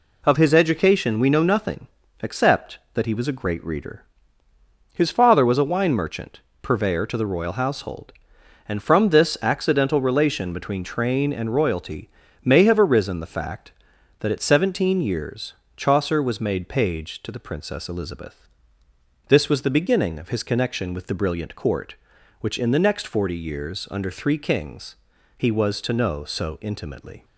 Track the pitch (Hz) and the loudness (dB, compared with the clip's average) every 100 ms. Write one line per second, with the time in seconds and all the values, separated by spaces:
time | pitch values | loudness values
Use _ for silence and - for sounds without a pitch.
0 | _ _ - 143 156 160 160 156 190 196 | _ _ 2 4 6 6 4 4 4 4
1 | 123 110 131 151 170 214 - - - _ | 2 2 4 4 4 0 -2 -8 -14 _
2 | _ _ - - 214 104 - - _ - | _ _ -10 2 4 4 0 -20 _ -4
3 | 113 107 131 131 95 85 82 76 - - | -2 -2 -4 -4 -4 -4 -4 -6 -8 -16
4 | _ _ _ _ _ _ _ _ _ - | _ _ _ _ _ _ _ _ _ -2
5 | 170 - 247 185 123 127 143 180 190 117 | -2 4 6 6 6 2 0 0 0 0
6 | 80 - - - _ _ - 113 101 85 | -2 -8 -14 -18 _ _ -2 0 2 0
7 | 107 113 107 87 85 104 131 147 - - | -2 -4 -2 -2 -4 -4 -4 -6 -12 -12
8 | - _ _ _ _ _ - 101 - 170 | -16 _ _ _ _ _ -8 -8 4 4
9 | 220 156 165 - 113 143 - 139 135 147 | 8 6 4 0 -2 0 0 2 2 2
10 | 131 131 151 - 92 85 - 98 90 - | 2 2 0 -2 -6 -6 -6 -6 -6 -4
11 | 117 131 143 127 113 123 151 90 - 85 | -2 0 -2 -2 -2 0 0 -2 -6 -12
12 | - _ _ _ 123 143 208 214 190 117 | -14 _ _ _ 4 6 6 6 6 4
13 | 95 90 80 - 76 90 - _ _ _ | 2 -6 -6 -8 -8 -12 -16 _ _ _
14 | _ _ 107 104 - 147 190 185 185 190 | _ _ -4 -4 2 2 2 -2 -2 0
15 | 127 85 73 - - _ _ - - 143 | 0 -4 -6 -12 -18 _ _ -6 0 0
16 | - 156 131 104 107 98 87 135 104 80 | 2 -2 0 -2 -2 -2 -2 -2 0 -2
17 | 78 - - - - 80 - 71 - 87 | -10 -14 -14 -14 -10 -12 -8 -10 -8 -8
18 | 80 - - _ _ _ _ _ _ _ | -8 -10 -16 _ _ _ _ _ _ _
19 | _ _ _ 147 - 143 139 131 190 240 | _ _ _ 4 4 -2 0 0 0 0
20 | 98 78 73 120 - 120 127 - 92 90 | 0 -4 -8 -8 -2 -2 -2 -4 -6 -6
21 | - 95 98 85 78 - 127 78 50 - | -6 -2 -2 -2 -8 -4 -2 -2 -6 -20
22 | _ _ _ _ 107 - 120 139 202 208 | _ _ _ _ -8 -2 0 2 0 -2
23 | - 107 95 87 80 71 73 92 - 101 | -6 -4 -2 -4 -6 -8 -8 -10 -10 -6
24 | 95 - 143 147 - 120 76 57 - - | -8 -6 -4 -4 -2 -6 -6 -14 -20 -20
25 | _ _ _ _ 123 110 104 101 - 117 | _ _ _ _ -2 0 0 -2 -4 -2
26 | 110 73 76 - 82 76 107 104 76 62 | -2 -4 -10 -8 -8 -6 -8 -8 -10 -12
27 | - - _ | -16 -20 _